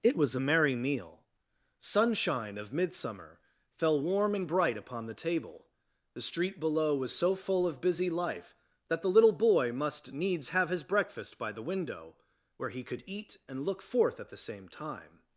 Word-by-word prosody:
It 235 Hz, -, +5 dB
was 145 Hz, -5 st, +3 dB
a 130 Hz, -, 0 dB
merry 145 Hz, -1 st, +4 dB
meal. 130 Hz, +1 st, -4 dB, 0.6 s
Sunshine 200 Hz, -, +3 dB
of 105 Hz, +1 st, -9 dB
midsummer 115 Hz, -, -2 dB, 0.4 s
fell 155 Hz, -3 st, +3 dB
warm 200 Hz, +6 st, +1 dB
and 190 Hz, -2 st, -2 dB
bright 165 Hz, -9 st, +2 dB
upon 115 Hz, +1 st, -9 dB
the 115 Hz, -, -9 dB
table; 170 Hz, -, -4 dB, 0.5 s
the -, -, -8 dB
street 185 Hz, +3 st, 0 dB
below 155 Hz, -1 st, +1 dB
was 130 Hz, -3 st, 0 dB
so 180 Hz, +2 st, +4 dB
full 190 Hz, -1 st, 0 dB
of 150 Hz, -8 st, -4 dB
busy 180 Hz, 0 st, +2 dB
life 175 Hz, -, -4 dB, 0.4 s
that 165 Hz, 0 st, -1 dB
the 190 Hz, -, +1 dB
little 225 Hz, +3 st, +8 dB
boy 210 Hz, -, +4 dB
must 150 Hz, +3 st, -1 dB
needs 170 Hz, -3 st, -1 dB
have 185 Hz, +1 st, +2 dB
his 180 Hz, -3 st, -1 dB
breakfast 200 Hz, 0 st, -1 dB
by -, -, -4 dB
the 110 Hz, -, -11 dB
window, 165 Hz, -, -5 dB, 0.4 s
where -, -, -4 dB
he 125 Hz, 0 st, -8 dB
could 125 Hz, -, -8 dB
eat 205 Hz, +2 st, -8 dB
and 135 Hz, +1 st, -7 dB
look 195 Hz, -1 st, -3 dB
forth 475 Hz, +1 st, +1 dB
at -, -, -11 dB
the -, -, -13 dB
same -, -, -6 dB
time. -, -, -10 dB
165 Hz, 185 wpm, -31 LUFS, 130-190 Hz, 0.6 s, little